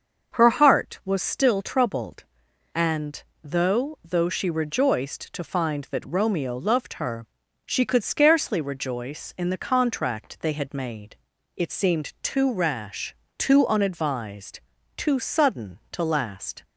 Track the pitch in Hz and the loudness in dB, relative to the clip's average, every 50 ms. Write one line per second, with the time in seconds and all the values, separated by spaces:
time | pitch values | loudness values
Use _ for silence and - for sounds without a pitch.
0 | _ _ _ _ _ _ - - 233 240 - - 294 277 185 120 - _ - - | _ _ _ _ _ _ 2 6 6 6 6 8 6 8 8 6 2 _ -14 -12
1 | _ 190 196 190 - - - - 269 254 208 196 - - - 269 247 220 - 127 | _ -2 -2 -2 -2 -6 -2 2 2 2 2 2 -4 -2 0 0 0 2 0 -4
2 | 110 87 - - - _ _ _ _ _ _ _ _ _ _ 165 170 165 160 156 | -4 -6 -10 -16 -20 _ _ _ _ _ _ _ _ _ _ 0 0 0 0 0
3 | 151 147 147 - - _ _ _ - 143 156 175 175 185 196 233 269 294 - _ | -2 -6 -8 -12 -18 _ _ _ -12 -4 -2 0 2 2 2 0 0 -2 -8 _
4 | - 165 - 170 170 175 - - - 180 156 160 156 151 - - 277 285 190 127 | -8 0 0 2 2 2 0 -2 -2 -2 0 -2 -2 -2 0 2 4 4 4 2
5 | 135 143 - - - - - - 160 - - 180 165 156 151 143 135 _ - 123 | 0 -6 -8 -12 -12 -12 -10 -10 -8 -4 -2 0 0 0 -2 -4 -4 _ -6 -6
6 | - 127 156 185 214 226 202 160 135 127 123 127 147 202 233 262 _ - - - | -4 -2 -2 0 0 2 0 0 -2 -2 -4 -4 0 0 0 0 _ -6 -8 -4
7 | 160 127 117 113 113 _ _ _ _ _ _ _ _ - - - 247 - 254 240 | -4 -4 -4 -6 -10 _ _ _ _ _ _ _ _ -4 0 0 0 2 2 0
8 | - - - - 294 302 330 311 - - 226 170 139 139 139 135 - 135 123 120 | 0 0 0 4 4 6 6 4 2 -2 -2 -2 -2 -4 -6 -6 -4 -4 -4 -4
9 | 120 131 147 - - - - - 175 175 185 - - - 254 254 247 240 - - | -4 -6 -8 -10 -14 -14 -6 -4 -2 -2 -2 -4 -2 0 2 2 2 2 0 -2
10 | 156 131 113 107 - - - _ - 160 151 147 143 135 - 135 131 123 117 107 | -2 -2 -2 -4 -8 -12 -12 _ -2 -2 -2 -2 -4 -4 -4 -6 -6 -6 -6 -10
11 | 104 101 - _ _ _ _ _ _ _ _ - 175 - - - - 185 175 156 | -12 -16 -18 _ _ _ _ _ _ _ _ -6 -6 -4 -2 0 0 2 2 0
12 | 147 - _ _ - - - 269 269 269 233 185 175 156 135 113 107 101 - - | -2 -6 _ _ -10 -4 0 2 2 2 2 0 0 0 -2 -4 -8 -10 -10 -10
13 | - - - _ _ _ _ - - - 269 277 277 - 214 208 202 196 175 - | -10 -10 -12 _ _ _ _ -8 2 4 6 6 6 4 2 2 2 0 0 -2
14 | 160 147 135 123 113 104 101 104 - - - - _ _ _ _ _ _ _ - | -2 0 0 -2 -4 -6 -10 -12 -14 -16 -18 -20 _ _ _ _ _ _ _ -4
15 | - 302 277 254 - - - - 302 269 185 127 110 95 87 - _ _ - - | 0 0 0 0 -2 -2 0 2 2 2 2 -2 -8 -8 -10 -14 _ _ -4 -2
16 | 170 160 160 147 123 107 98 95 - - - - _ _ _ | 0 0 2 0 0 -2 -6 -10 -12 -12 -12 -14 _ _ _